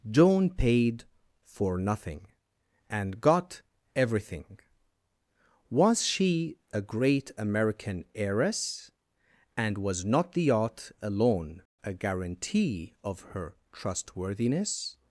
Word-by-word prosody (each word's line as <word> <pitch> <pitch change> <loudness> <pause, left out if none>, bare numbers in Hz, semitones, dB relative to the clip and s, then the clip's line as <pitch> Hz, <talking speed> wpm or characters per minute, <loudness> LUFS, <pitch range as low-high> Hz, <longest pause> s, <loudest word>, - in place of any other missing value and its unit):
Joan 180 - +7
paid 120 -7 +2 0.4
for 95 -3 -3
nothing, 95 -5 -4 0.6
and 100 0 -4
got 175 +6 +3 0.3
everything. 115 -5 -1 1.1
Was 190 - +5
she 170 -4 +1 0.2
a 105 - -1
great 130 +7 +1
American 105 -4 -2
heiress, 110 - -1 0.6
and 110 -3 -1
was 95 -3 -2
not 170 - +2
the 175 0 +1
yacht 115 -6 +1
alone 100 -6 0 0.2
a 100 - -6
guarantee 95 - -2
of 100 -3 -7
her - - -9 0.2
trustworthiness? 120 - -3
110 Hz, 95 wpm, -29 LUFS, 100-155 Hz, 1.1 s, Joan